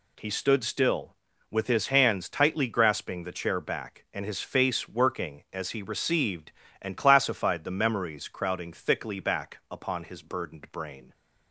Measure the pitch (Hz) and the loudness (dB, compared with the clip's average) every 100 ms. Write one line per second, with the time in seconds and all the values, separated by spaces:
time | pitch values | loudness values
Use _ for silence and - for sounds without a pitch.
0 | _ - 110 - - 135 - - 131 87 | _ -10 -6 -2 2 2 2 0 2 2
1 | 71 _ _ _ _ 110 110 117 - 139 | -4 _ _ _ _ -2 2 0 4 4
2 | 127 98 - - 147 - 131 117 110 104 | 4 2 -4 2 2 4 0 4 4 4
3 | - 90 85 - 110 92 80 80 62 - | -4 -6 -6 -4 -2 -2 -2 -6 -8 -18
4 | _ 101 101 95 - 131 131 120 - 107 | _ -8 -6 -6 -2 0 2 0 -4 2
5 | 127 - 82 71 _ 95 92 113 98 - | 2 2 -6 -8 _ -6 -6 -6 -6 -4
6 | - 170 120 87 78 _ - _ 98 90 | -2 0 0 -4 -12 _ -20 _ -10 2
7 | 139 139 - 104 98 87 82 95 110 107 | 6 6 6 -2 -2 -2 -4 0 0 0
8 | 87 73 - - 95 92 85 - - 135 | -4 -8 -14 -4 -2 -2 -6 -6 -2 0
9 | 110 98 92 85 73 - _ 90 - 90 | -2 -4 -2 -4 -6 -18 _ -10 -4 -6
10 | 82 87 76 90 85 80 71 85 78 67 | -6 -14 -8 -6 -6 -10 -12 -10 -8 -10
11 | 65 _ _ _ _ | -18 _ _ _ _